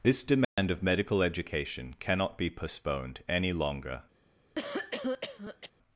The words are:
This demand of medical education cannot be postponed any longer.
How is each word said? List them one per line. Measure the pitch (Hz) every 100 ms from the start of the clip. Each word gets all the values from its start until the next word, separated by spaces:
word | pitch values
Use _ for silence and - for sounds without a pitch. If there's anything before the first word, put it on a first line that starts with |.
This | 113 131
demand | - 135 127 - 95
of | 85
medical | 92 90 101 101
education | 90 85 - 78 71 - 64 -
cannot | - 95 98
be | - 85
postponed | - 80 - 78 69 65 65 -
any | 90 92
longer. | 87 73 69 65 60 - _ _ _ _ - - - - - 262 262 - - 208 - - _ _